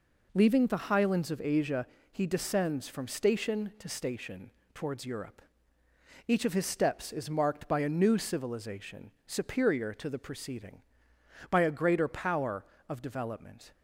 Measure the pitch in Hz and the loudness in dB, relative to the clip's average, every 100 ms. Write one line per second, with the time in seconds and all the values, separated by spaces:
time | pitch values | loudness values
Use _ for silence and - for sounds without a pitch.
0 | _ _ _ 185 214 262 247 233 - 202 | _ _ _ 4 6 6 4 0 2 2
1 | 202 185 160 151 147 151 143 131 123 _ | 4 2 0 -4 2 2 2 -2 -4 _
2 | _ - 185 175 - 202 175 143 - - | _ -4 0 0 0 0 0 -2 -6 -10
3 | 127 - 208 220 - 214 208 - 156 - | -8 2 2 2 0 -2 -4 -10 -12 -6
4 | 131 120 - 95 98 _ _ - 151 131 | -6 -6 -10 -14 -16 _ _ -8 -6 -6
5 | 123 113 85 - _ _ _ _ _ _ | -6 -8 -8 -14 _ _ _ _ _ _
6 | _ - - 233 233 185 - - 165 - | _ -14 0 0 2 0 -2 2 2 2
7 | - 156 147 156 147 147 - 151 147 165 | -8 -8 -4 2 2 0 -2 0 2 4
8 | 202 220 - 165 127 117 110 101 - 101 | 4 4 0 -4 -4 -6 -8 -10 -12 -16
9 | - _ - - - - 254 139 107 104 | -18 _ -8 -6 -2 2 2 2 -2 -4
10 | 156 131 - 139 - 120 101 - _ _ | -6 -6 -8 -10 -8 -10 -12 -20 _ _
11 | _ _ _ - - 180 165 147 170 170 | _ _ _ -20 0 4 4 2 2 4
12 | 151 - 185 165 131 98 - _ - 135 | 0 -2 -2 0 -2 -4 -8 _ -12 -10
13 | 131 131 117 110 - 101 - _ | -8 -6 -6 -8 -12 -20 -20 _